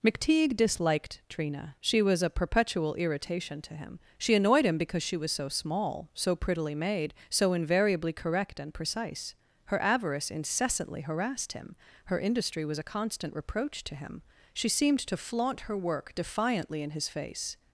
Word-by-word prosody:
McTeague 310 Hz, +5 st, +5 dB
disliked 170 Hz, -9 st, +2 dB
Trina. 145 Hz, -2 st, -6 dB
She 225 Hz, -, +4 dB
was 190 Hz, -3 st, +4 dB
a 170 Hz, -, +2 dB
perpetual 175 Hz, -4 st, +1 dB
irritation 165 Hz, -1 st, -3 dB
to 155 Hz, -, -13 dB
him. 150 Hz, +4 st, -12 dB, 0.2 s
She 230 Hz, -, +3 dB
annoyed 220 Hz, +8 st, +7 dB
him 160 Hz, -3 st, +3 dB
because 170 Hz, -1 st, -1 dB
she 180 Hz, -, -1 dB
was 160 Hz, -1 st, -2 dB
so 140 Hz, -2 st, -1 dB
small, 165 Hz, +4 st, -2 dB
so 180 Hz, -1 st, +2 dB
prettily 165 Hz, -4 st, -2 dB
made, 160 Hz, 0 st, -2 dB, 0.2 s
so 190 Hz, -2 st, +4 dB
invariably 175 Hz, 0 st, +3 dB
correct 175 Hz, +4 st, -2 dB
and 150 Hz, +2 st, -9 dB
precise. 220 Hz, +9 st, -4 dB, 0.3 s
Her -, -, 0 dB
avarice 155 Hz, -, +1 dB
incessantly 155 Hz, -, 0 dB
harassed 185 Hz, -, -3 dB
him. -, -, -13 dB, 0.3 s
Her 180 Hz, -2 st, -1 dB
industry 205 Hz, -7 st, 0 dB
was 150 Hz, 0 st, -3 dB
a -, -, -4 dB
constant 210 Hz, -5 st, -5 dB
reproach 215 Hz, -, -4 dB
to -, -, -8 dB
him. -, -, -12 dB, 0.3 s
She 230 Hz, -, 0 dB
seemed 285 Hz, +4 st, +5 dB
to 185 Hz, -, -3 dB
flaunt 235 Hz, +2 st, -2 dB
her 210 Hz, -, -5 dB
work 175 Hz, -6 st, -3 dB
defiantly 190 Hz, -3 st, -1 dB
in 145 Hz, 0 st, -6 dB
his 155 Hz, -2 st, -2 dB
face. -, -, -6 dB
175 Hz, 165 wpm, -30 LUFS, 155-215 Hz, 0.3 s, annoyed